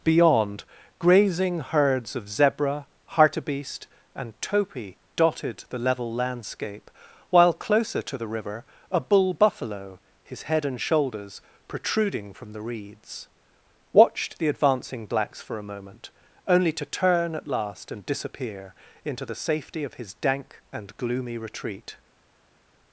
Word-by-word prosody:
Beyond, 155 Hz, -12 st, +5 dB, 0.3 s
grazing 180 Hz, -1 st, +5 dB
herds 135 Hz, -5 st, +1 dB
of 105 Hz, -6 st, -6 dB
zebra, 140 Hz, +4 st, +2 dB, 0.2 s
hartebeest, 145 Hz, -3 st, +2 dB, 0.3 s
and 115 Hz, -4 st, -8 dB
topi 160 Hz, -, -2 dB, 0.2 s
dotted 165 Hz, -1 st, +1 dB
the 125 Hz, -, -5 dB
level 125 Hz, -1 st, -1 dB
landscape, 120 Hz, -4 st, -5 dB, 0.4 s
while 175 Hz, -1 st, +8 dB
closer 220 Hz, +4 st, 0 dB
to 135 Hz, -, -6 dB
the 115 Hz, -2 st, -6 dB
river 110 Hz, +1 st, -6 dB, 0.3 s
a 180 Hz, -, +3 dB
bull 190 Hz, -1 st, +3 dB
buffalo, 100 Hz, -, 0 dB, 0.2 s
his -, -, -11 dB
head 155 Hz, -1 st, 0 dB
and 130 Hz, -4 st, -4 dB
shoulders 120 Hz, -11 st, -1 dB, 0.3 s
protruding 195 Hz, -, -2 dB
from 105 Hz, -, -15 dB
the 105 Hz, 0 st, -10 dB
reeds 105 Hz, -2 st, -9 dB, 0.7 s
watched -, -, +6 dB
the 160 Hz, -, +1 dB
advancing 135 Hz, -5 st, 0 dB
blacks -, -, -2 dB
for -, -, -7 dB
a 105 Hz, -, -9 dB
moment, 100 Hz, -1 st, -12 dB, 0.4 s
only 180 Hz, -2 st, +5 dB
to 150 Hz, -1 st, -6 dB
turn 170 Hz, +2 st, +1 dB
at 155 Hz, -, -8 dB
last 105 Hz, -7 st, -4 dB
and 105 Hz, -, -9 dB
disappear 105 Hz, -9 st, -6 dB, 0.3 s
into -, -, -5 dB
the -, -, -7 dB
safety 155 Hz, 0 st, -3 dB
of 140 Hz, -, -7 dB
his 110 Hz, -6 st, -10 dB
dank 135 Hz, +1 st, -2 dB
and 100 Hz, -1 st, -10 dB
gloomy 120 Hz, -1 st, -4 dB
retreat. 110 Hz, -3 st, -9 dB
130 Hz, 135 wpm, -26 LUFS, 110-160 Hz, 0.7 s, while